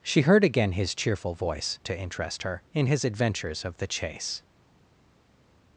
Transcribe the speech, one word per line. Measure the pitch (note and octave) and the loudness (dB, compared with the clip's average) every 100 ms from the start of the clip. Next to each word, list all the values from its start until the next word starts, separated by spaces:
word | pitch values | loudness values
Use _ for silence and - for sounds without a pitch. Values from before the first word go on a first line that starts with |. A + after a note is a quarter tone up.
She | - E3 | 4 4
heard | C#3+ G#3 | 6 6
again | G3 B2 G2+ | 6 4 2
his | F#2 F#2 | 2 -2
cheerful | - - G2 F#2 | -2 -2 -2 -4
voice | E2+ F2 D2 - - | -2 -4 -2 -6 -8
to | - F2 | -8 -6
interest | F#2 - E2 - | -6 -6 -6 -6
her | F#2+ F2 _ | -6 -6 _
in | D#3 C3 | 0 2
his | C#3+ | 2
adventures | B2+ G#2 A#2 G2+ F2 - | 0 0 0 0 -6 -6
of | F#2+ - | -8 -6
the | F#2+ | -6
chase. | - E2 - - - _ _ _ _ _ _ _ _ _ _ _ _ _ | -4 -6 -6 -8 -8 _ _ _ _ _ _ _ _ _ _ _ _ _